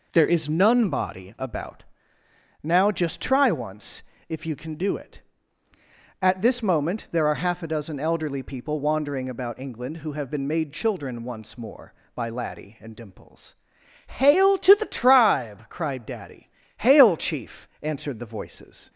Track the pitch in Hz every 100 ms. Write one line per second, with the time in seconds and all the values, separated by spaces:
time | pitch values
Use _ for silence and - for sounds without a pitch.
0 | _ 170 143 165 143 160 208 247 208 135
1 | 92 90 92 - 131 107 76 - - _
2 | _ _ _ _ _ _ 156 175 202 196
3 | 170 - - 269 269 147 107 104 - -
4 | - _ _ 156 160 147 160 151 196 139
5 | - - _ _ _ _ _ _ _ _
6 | _ _ 185 190 214 247 208 160 147 113
7 | - 165 151 135 180 175 156 156 147 143
8 | 156 165 151 139 131 127 135 151 143 156
9 | 147 135 131 120 123 120 135 113 123 160
10 | 151 147 135 143 139 165 156 - 226 190
11 | 139 120 117 110 107 - 113 - - _
12 | _ - 117 117 110 92 98 104 113 107
13 | 107 - - - - _ _ _ _ -
14 | - - 269 359 392 392 - 403 330 -
15 | 247 269 220 147 113 101 113 - 156 131
16 | 113 117 95 - _ _ _ _ 226 302
17 | 233 160 - 143 104 - - _ 151 147
18 | 143 113 110 110 87 - - - -